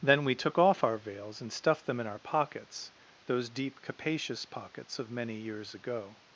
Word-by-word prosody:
Then 140 -1 +8
we 130 - +5
took 155 +5 -1
off 190 +2 +8
our 115 - +4
veils, 105 0 -10
and 115 -3 -7
stuffed 155 0 +3
them 130 -3 -1
in 120 - -3
our 105 0 -6
pockets, - - -2 0.4
those 125 -2 0
deep, 135 +2 -4
capacious 155 -1 -2
pockets - - -10
of 115 - -6
many 120 -2 -4
years 110 -1 -8
ago. 110 -4 -7
120 Hz, 190 wpm, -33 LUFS, 110-140 Hz, 0.4 s, Then